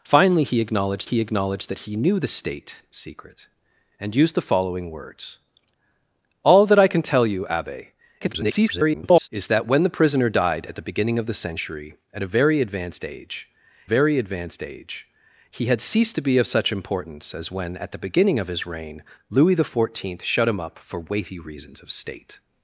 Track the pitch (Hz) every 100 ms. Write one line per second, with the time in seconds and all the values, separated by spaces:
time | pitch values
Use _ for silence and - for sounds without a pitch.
0 | - 147 185 175 143 120 110 107 98 98
1 | - 117 110 104 98 98 - 95 - 107
2 | 143 202 131 - - 71 - - _ -
3 | 80 - - - - _ _ _ _ _
4 | 104 113 160 - - 95 95 90 87 78
5 | 64 - - - _ _ _ _ _ _
6 | _ _ _ _ 139 190 208 202 190 170
7 | - 131 117 95 95 82 73 67 - _
8 | _ _ 180 - 214 - 220 - 156 151
9 | - 170 - 107 - 110 113 139 175 -
10 | 156 135 120 98 90 80 - - 98 92
11 | 107 117 113 104 87 82 - 78 76 78
12 | _ 101 95 110 147 156 113 98 87 -
13 | 76 69 - - - _ _ _ - 117
14 | 151 147 95 92 87 - 73 64 - -
15 | - _ _ _ _ - - 120 - 214
16 | 226 - 139 127 113 117 - 101 - 95
17 | 82 76 - 82 85 95 87 87 90 87
18 | 95 165 202 135 90 87 90 82 80 76
19 | - - _ 113 175 170 151 120 113 -
20 | 98 90 - 120 117 101 82 - - 90
21 | 80 104 95 90 78 76 69 69 - -
22 | - 65 - - _ _